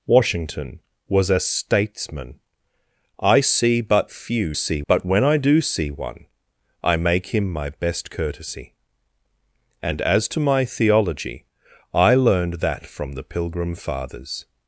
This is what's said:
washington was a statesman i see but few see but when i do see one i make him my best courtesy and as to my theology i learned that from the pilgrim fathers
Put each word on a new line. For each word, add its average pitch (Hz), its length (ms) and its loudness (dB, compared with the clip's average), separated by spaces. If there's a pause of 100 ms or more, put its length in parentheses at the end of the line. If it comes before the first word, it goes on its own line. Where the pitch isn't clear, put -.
washington 80 720 2 (280)
was 95 220 4
a 92 100 4
statesman - 1000 -4 (800)
i 107 220 6
see 120 400 0
but 104 300 0
few 98 440 -4
see 73 320 -4
but 90 180 2
when 95 200 2
i 151 140 2
do 143 240 4
see - 280 -4
one 67 360 -10 (560)
i 85 140 2
make 87 320 2
him 101 220 0
my 73 200 -4
best - 400 -4
courtesy 76 640 -8 (1080)
and 85 200 -4
as 95 280 2
to 160 100 -4
my 139 240 0
theology 104 840 0 (480)
i 92 200 6
learned 95 400 2
that 80 320 -4
from 71 260 -8
the 67 120 -8
pilgrim 85 500 -4
fathers 67 720 -8 (220)